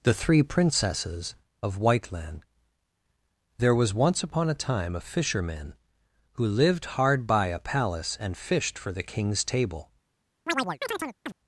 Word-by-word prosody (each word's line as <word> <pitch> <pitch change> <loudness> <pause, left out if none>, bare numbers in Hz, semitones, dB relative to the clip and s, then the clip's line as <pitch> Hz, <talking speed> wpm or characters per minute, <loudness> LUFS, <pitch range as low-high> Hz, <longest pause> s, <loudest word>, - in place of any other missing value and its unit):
THE 120 -2 +5
THREE 150 +11 +5
PRINCESSES 130 - 0 0.3
OF 100 -1 -4
WHITELAND 90 -8 0 1.2
There 120 0 +5
was 120 -4 +3
once 170 - +3
upon 165 -2 -1
a 155 - 0
time 105 -12 -3
a 85 - -6
fisherman, 85 - -3 0.6
who 120 - -2
lived 150 - +2
hard 130 -2 +3
by 105 -4 +3
a 85 -1 -4
palace 95 -9 -2
and 100 -5 -6
fished - - -1
for 100 - -7
the 90 0 -6
King's 105 +1 -1
table. 125 -1 -3
110 Hz, 130 wpm, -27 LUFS, 90-135 Hz, 1.2 s, THE